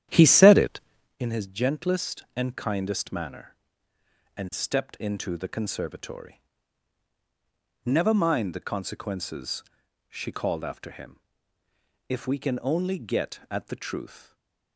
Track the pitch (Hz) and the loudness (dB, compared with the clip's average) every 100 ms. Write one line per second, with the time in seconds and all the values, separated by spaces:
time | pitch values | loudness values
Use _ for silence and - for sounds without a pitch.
0 | _ - 160 - 196 147 64 - _ _ | _ 6 8 10 10 10 4 -4 _ _
1 | _ _ 120 113 98 95 127 147 180 185 | _ _ -4 -2 -6 -2 -2 0 -2 -4
2 | - - - - 127 127 113 101 95 101 | -4 -12 -10 -6 -6 -4 -4 -2 -2 -4
3 | - 87 82 127 - _ _ _ _ _ | -6 -6 -8 -10 -20 _ _ _ _ _
4 | _ _ _ - 95 - - 139 - - | _ _ _ -10 -8 -8 -2 -2 -4 -8
5 | 107 101 - 85 92 - 104 - 82 - | -6 -4 -6 -6 -6 -6 -6 -6 -6 -8
6 | - 50 50 - _ _ _ _ _ _ | -12 -12 -14 -20 _ _ _ _ _ _
7 | _ _ _ _ _ _ _ _ 123 147 | _ _ _ _ _ _ _ _ 0 2
8 | 185 214 165 143 101 85 - 101 92 - | 2 2 2 2 0 -4 -6 -6 -6 -8
9 | - 95 - 73 65 - - _ _ _ | -6 -6 -6 -10 -10 -12 -12 _ _ _
10 | _ - - - 98 82 78 - - - | _ -10 -10 -4 -2 -2 -6 -10 -14 -16
11 | 65 - _ _ _ _ _ _ _ _ | -18 -18 _ _ _ _ _ _ _ _
12 | _ 127 - 139 139 127 131 165 185 190 | _ -6 -2 -2 -2 -2 -2 -2 -2 -4
13 | 110 110 71 - - 101 - - - 82 | -2 -2 -2 -10 -6 -8 -6 -10 -6 -8
14 | 58 - - _ _ _ _ | -8 -18 -20 _ _ _ _